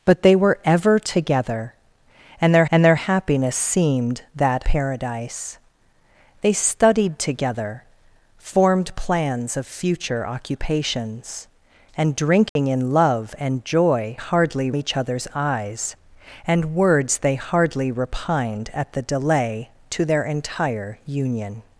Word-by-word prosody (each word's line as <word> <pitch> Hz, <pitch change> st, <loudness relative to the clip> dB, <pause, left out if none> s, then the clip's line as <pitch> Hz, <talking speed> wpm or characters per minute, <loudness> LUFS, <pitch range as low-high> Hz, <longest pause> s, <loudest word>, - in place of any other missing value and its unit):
But 185 Hz, -1 st, +4 dB
they 190 Hz, 0 st, +9 dB
were 200 Hz, +1 st, +3 dB
ever 175 Hz, +7 st, +5 dB
together 125 Hz, -, -2 dB, 0.7 s
and 165 Hz, 0 st, +6 dB
their 165 Hz, 0 st, +8 dB
and 165 Hz, 0 st, +7 dB
their 165 Hz, 0 st, +8 dB
happiness 150 Hz, -7 st, +1 dB
seemed 130 Hz, -9 st, +1 dB, 0.2 s
that 135 Hz, -3 st, 0 dB
Paradise: 130 Hz, -5 st, -5 dB, 0.8 s
they 210 Hz, 0 st, +3 dB
studied 215 Hz, -5 st, +3 dB
together: 125 Hz, -5 st, -4 dB, 0.6 s
formed 185 Hz, -2 st, +2 dB
plans 135 Hz, -9 st, -2 dB
of 135 Hz, -, -5 dB
future 170 Hz, -10 st, -3 dB
occupations, 125 Hz, -2 st, -5 dB, 0.5 s
and 155 Hz, -1 st, 0 dB
drinking 160 Hz, -1 st, +2 dB
in 130 Hz, +1 st, -1 dB
love 125 Hz, -10 st, +2 dB
and 130 Hz, -3 st, -3 dB
joy 130 Hz, -8 st, +1 dB
hardly 140 Hz, -4 st, 0 dB
each 145 Hz, -1 st, -2 dB
other's 125 Hz, -1 st, -3 dB
eyes 115 Hz, -7 st, -3 dB, 0.5 s
and 165 Hz, -1 st, 0 dB
words 165 Hz, -9 st, +3 dB
they 140 Hz, -1 st, 0 dB
hardly 135 Hz, -2 st, 0 dB
repined 125 Hz, -3 st, -4 dB
at 145 Hz, -1 st, -6 dB
the 135 Hz, -, -3 dB
delay 130 Hz, -4 st, -1 dB, 0.2 s
to 170 Hz, -, -1 dB
their 155 Hz, -2 st, +1 dB
entire 145 Hz, -, -4 dB
union. 120 Hz, -7 st, -5 dB
140 Hz, 120 wpm, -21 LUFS, 125-165 Hz, 0.8 s, they